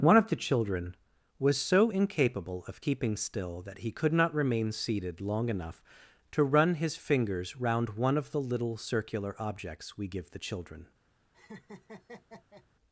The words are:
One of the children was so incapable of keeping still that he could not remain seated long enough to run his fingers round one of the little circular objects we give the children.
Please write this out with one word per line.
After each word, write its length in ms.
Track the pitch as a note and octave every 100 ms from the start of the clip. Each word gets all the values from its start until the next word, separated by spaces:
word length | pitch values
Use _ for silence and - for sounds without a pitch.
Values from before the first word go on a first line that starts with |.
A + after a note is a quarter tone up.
One 160 | C#3+ A3
of 120 | G#3+
the 60 |
children 600 | - - B2+ G#2 F2+ F2+ - _ _ _ _
was 220 | C#3 C#3+
so 320 | - F#3 A3+
incapable 720 | F#3+ G3 - B2+ A#2+ F2 F2+ -
of 140 | -
keeping 380 | - C3+ A#2 G#2
still 460 | - G#2+ F2+ F2
that 160 | F#2+ F#2
he 120 | A2
could 240 | - D#3
not 220 | E3 E3
remain 360 | D3+ C#3 A#2 A2
seated 500 | G#2+ - G#2 F#2 E2
long 260 | G2 G#2+ A#2
enough 340 | G2 E2 - _ - - _ _
to 120 | -
run 300 | C#3 D3 E3+
his 240 | D#3+ D#3+ -
fingers 580 | - C#3 A2 F2+ A2+ C3
round 400 | A#2+ A#2 A2+ G2+
one 220 | B2+ C#3+
of 120 | C3+
the 100 | D3+
little 340 | C3 A#2+ A#2 A2+
circular 580 | - A#2 - G#2+ G2+ -
objects 580 | G#2+ G2 F2 D#2 - -
we 100 | G2
give 260 | F#2 F2
the 60 | F#2+
children. 500 | - G2 E2 D#2+ D#2 _ _ _ _ _ - G#3+ _ G3+ _ G#3+ _ A#3+ _ A3 _ G3+ _ _ _